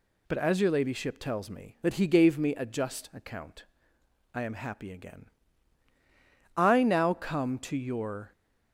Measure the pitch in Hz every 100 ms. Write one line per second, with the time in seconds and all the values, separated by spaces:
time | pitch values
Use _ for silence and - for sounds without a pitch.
0 | _ _ _ 156 151 185 196 151 131 127
1 | 135 - 135 110 101 95 101 _ 175 175
2 | 185 170 165 147 147 - 123 139 127 -
3 | - 120 - 101 76 - - _ _ _
4 | _ _ _ 123 117 107 107 104 101 90
5 | 90 - - _ _ _ _ _ _ _
6 | _ _ _ _ _ - 180 247 247 170
7 | 170 180 - 160 127 127 - 143 127 120
8 | 107 104 104 _ _ _ _